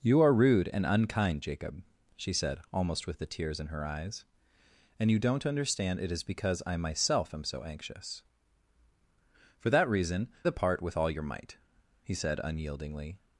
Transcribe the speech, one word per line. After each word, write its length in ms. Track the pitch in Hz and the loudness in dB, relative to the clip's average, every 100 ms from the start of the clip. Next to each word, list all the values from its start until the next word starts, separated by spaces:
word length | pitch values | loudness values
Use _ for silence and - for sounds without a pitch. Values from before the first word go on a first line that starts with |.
"You 160 | 117 143 | 6 6
are 120 | 151 | 6
rude 340 | 117 131 110 85 | 8 8 6 4
and 100 | - | 0
unkind, 600 | 78 104 110 113 98 73 | 2 4 2 2 0 0
Jacob," 400 | - 73 - 71 - _ _ | -4 -6 -8 -10 -16 _ _
she 180 | - - | -10 -4
said, 260 | 92 76 73 - | -2 -2 -6 -6
almost 320 | 92 90 78 | -2 0 -2
with 140 | - 80 | -4 -6
the 80 | 78 | -8
tears 320 | - 78 78 | -4 -4 -4
in 80 | 76 | -6
her 180 | 78 | -6
eyes. 400 | 76 76 90 - - _ _ _ _ _ _ _ | -4 -6 -6 -10 -16 _ _ _ _ _ _ _
"And 120 | 110 | 2
you 80 | 110 | 4
don't 260 | 123 135 | 2 0
understand 540 | 147 143 139 - 95 92 | -2 -2 -2 0 0 0
it 120 | 92 | -2
is 120 | 85 | -4
because 400 | - 92 98 90 | -4 -2 0 0
I 100 | - 87 | -2 -2
myself 580 | 82 78 - 143 - | -2 -2 0 0 0
am 80 | 78 | -6
so 200 | 73 64 | -8 -8
anxious" 600 | 76 76 - - - - _ _ _ _ _ _ _ _ _ _ _ _ - _ | -10 -10 -12 -12 -12 -14 _ _ _ _ _ _ _ _ _ _ _ _ -20 _
"For 100 | 120 | 2
that 180 | 143 156 | 4 4
reason, 420 | 101 85 90 123 - | 2 2 0 -4 -2
the 100 | 175 | -4
part 280 | - 92 90 | 0 0 0
with 140 | 87 82 | -2 0
all 140 | 80 | 0
your 140 | 76 | -2
might," 340 | 73 58 - - _ _ _ _ | -6 -8 -12 -20 _ _ _ _
he 120 | - | -6
said, 260 | 92 78 76 | -4 -2 -2
unyieldingly. 760 | 78 80 76 71 73 73 76 95 _ | -4 -4 -6 -6 -8 -8 -10 -12 _